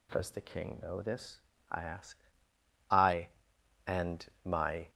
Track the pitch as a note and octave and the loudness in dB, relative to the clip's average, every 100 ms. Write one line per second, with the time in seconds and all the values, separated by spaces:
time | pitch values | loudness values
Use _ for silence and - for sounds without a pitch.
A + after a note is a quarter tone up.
0 | _ - F2 - - E2+ E2+ - E2 F#2 | _ -4 -4 -10 -10 -8 -8 -10 -10 -8
1 | G2+ A#2+ - - _ _ _ - E2+ F2 | -6 -8 -10 -20 _ _ _ -8 -8 -10
2 | - - _ _ _ _ _ _ _ G2 | -14 -20 _ _ _ _ _ _ _ 8
3 | F#2+ F2 F2 _ _ _ _ _ - F#2 | 8 4 -4 _ _ _ _ _ -2 0
4 | F2 E2+ - _ F2+ E2+ D2+ E2 D#2+ | 0 -4 -10 _ -2 0 0 -2 -10